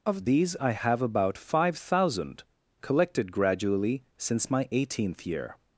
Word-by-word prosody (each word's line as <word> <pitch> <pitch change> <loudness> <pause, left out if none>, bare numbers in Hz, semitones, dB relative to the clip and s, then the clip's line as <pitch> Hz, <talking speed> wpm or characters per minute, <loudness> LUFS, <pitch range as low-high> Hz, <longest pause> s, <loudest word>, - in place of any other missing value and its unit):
Of 205 -3 -2
these 170 +8 +3
I 130 -2 0
have 120 +2 0
about 105 -6 +1
five 160 +1 +1
thousand, 180 - -1 0.4
collected 165 - +1
gradually 100 +6 +1
since 115 +2 -1
my 130 0 +1
eighteenth 115 - -2
year. - - -6
125 Hz, 135 wpm, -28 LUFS, 100-160 Hz, 0.4 s, these